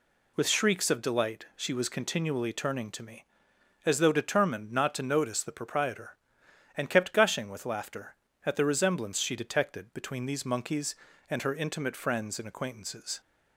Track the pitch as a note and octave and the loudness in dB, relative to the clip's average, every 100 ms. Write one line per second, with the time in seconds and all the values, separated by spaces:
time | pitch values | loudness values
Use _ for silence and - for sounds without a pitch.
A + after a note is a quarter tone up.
0 | _ _ _ - C#3+ - G#3+ F#3 - C3 | _ _ _ -2 2 4 4 4 2 0
1 | B2+ A#2+ A2+ A2+ - - - B2 A#2+ - | 2 2 2 -2 -16 -8 -4 -2 -2 -2
2 | A#2+ F3 D#3+ C3+ A#2 - C#3+ C3+ A2 - | -2 -2 0 0 -2 -2 -2 -2 -6 -10
3 | A2+ A2+ _ _ _ _ _ _ D#3+ C#3+ | -12 -16 _ _ _ _ _ _ 0 6
4 | D#3+ D3 - G3+ G3 A2 G#2+ B2 C#3+ - | 6 6 2 4 4 0 -2 0 0 0
5 | C3 D3 B2+ G#2 - - A#2 D3 C#3+ A2+ | 0 2 2 -2 -6 -10 -4 -2 -2 -4
6 | G2+ - _ _ _ - _ - C#3 F#3 | -14 -20 _ _ _ -20 _ -8 4 4
7 | F3+ - G#3+ - G#2 G2 B2 G#2+ - G#2 | 4 4 4 2 -6 -8 -4 -4 -6 -12
8 | - _ _ _ - - D3 C#3+ F#3+ E3+ | -14 _ _ _ -4 2 2 4 2 2
9 | G#2+ G2 - A#2 A2+ D3 - - G2 - | -2 -4 -2 -4 0 0 0 -6 -10 -10
10 | - C3 B2+ C#3 C3 B2 - D3+ D3 - | -8 -6 -4 -4 -2 -2 0 -4 -4 -10
11 | - - _ C3+ C3+ C#3+ D3+ D#3+ C3 - | -18 -20 _ -2 -2 -2 -4 -2 -4 -2
12 | C#3+ A#2 G#2+ - A2 - C3 A#2 F#2+ A2+ | -2 0 -2 -8 -10 -8 -8 -8 -12 -12
13 | - - _ _ _ | -10 -10 _ _ _